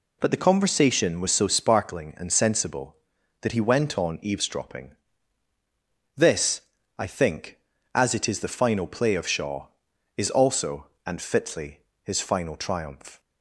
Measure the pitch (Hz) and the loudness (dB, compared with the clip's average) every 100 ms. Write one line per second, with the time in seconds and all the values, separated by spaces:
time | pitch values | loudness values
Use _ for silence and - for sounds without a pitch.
0 | _ _ 135 - 185 190 196 - 139 - | _ _ 0 4 4 4 2 4 4 4
1 | 95 85 90 - 98 - - 107 - 87 | -2 -2 -2 0 2 2 4 2 2 -10
2 | 78 - 90 - 110 107 87 71 67 _ | -12 -10 -2 2 2 0 -4 -6 -12 _
3 | _ _ _ _ 110 113 107 131 147 - | _ _ _ _ -4 0 2 2 2 -2
4 | 87 80 104 101 - 76 - 65 65 _ | -2 -4 -4 -4 -4 -6 -10 -14 -16 _
5 | _ _ _ _ _ _ _ _ _ _ | _ _ _ _ _ _ _ _ _ _
6 | _ - 160 104 - - _ _ _ - | _ 4 4 6 -2 -4 _ _ _ -10
7 | 104 - 123 78 - _ _ _ _ - | -10 2 2 2 -12 _ _ _ _ 2
8 | 127 110 - 101 101 - 123 104 85 - | 2 2 -2 -4 -6 0 0 0 -4 -2
9 | 117 92 - - 73 71 - _ _ _ | 0 0 -2 -4 -4 -8 -12 _ _ _
10 | _ - 98 - 131 - 78 73 - _ | _ -6 0 2 2 2 -4 -8 -12 _
11 | - 87 - 120 - - 73 - _ _ | -10 -8 -2 -2 -2 -10 -10 -14 _ _
12 | - 95 - 95 82 76 - 90 78 69 | -6 -6 -2 -2 -2 -8 -6 -6 -6 -14
13 | - - _ _ | -20 -20 _ _